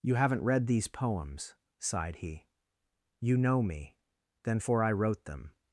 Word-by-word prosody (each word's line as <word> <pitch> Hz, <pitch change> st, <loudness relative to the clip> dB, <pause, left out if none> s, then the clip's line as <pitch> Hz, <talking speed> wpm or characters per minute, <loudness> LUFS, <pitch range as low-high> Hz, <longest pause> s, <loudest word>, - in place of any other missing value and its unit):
'You 125 Hz, 0 st, +2 dB
haven't 130 Hz, -1 st, +3 dB
read 125 Hz, 0 st, +3 dB
these 115 Hz, -5 st, +2 dB
poems,' 90 Hz, -, -5 dB, 0.2 s
sighed 80 Hz, +1 st, -3 dB
he. 80 Hz, -3 st, -11 dB, 0.7 s
'You 125 Hz, +1 st, +3 dB
know 125 Hz, 0 st, +4 dB
me, 80 Hz, -, -5 dB, 0.5 s
then 115 Hz, -1 st, 0 dB
for 115 Hz, +1 st, +2 dB
I 110 Hz, -, +3 dB
wrote 105 Hz, -1 st, 0 dB
them. 70 Hz, -4 st, -13 dB
110 Hz, 155 wpm, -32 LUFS, 85-125 Hz, 0.7 s, know